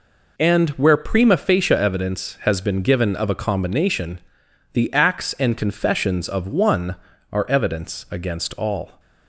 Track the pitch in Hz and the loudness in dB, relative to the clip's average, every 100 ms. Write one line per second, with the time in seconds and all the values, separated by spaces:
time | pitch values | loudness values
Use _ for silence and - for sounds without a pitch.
0 | _ _ _ _ 165 175 165 139 147 151 | _ _ _ _ 2 4 2 4 4 4
1 | - 214 240 170 - 190 - - 101 92 | 2 4 6 4 4 2 4 2 2 0
2 | 92 92 - - - 95 101 95 92 131 | -2 -4 -8 -4 -2 0 0 0 2 2
3 | 110 95 101 98 - 98 90 113 190 - | 2 0 -2 -2 -2 -2 -2 -2 -2 -2
4 | 85 87 _ _ _ _ _ - 117 143 | -6 -10 _ _ _ _ _ -2 0 2
5 | 165 - - - 127 113 107 - 101 95 | 0 -2 -10 -2 -2 0 -4 -2 -2 0
6 | 101 90 82 95 90 143 214 107 87 87 | -2 -2 -2 -6 -4 0 0 0 -4 -10
7 | _ _ _ 104 - 135 104 80 82 - | _ _ _ -6 -2 0 -2 -4 -8 -14
8 | - 90 87 85 - - 107 98 - _ | -10 -8 -6 -6 -8 -6 -4 -4 -8 _
9 | _ _ | _ _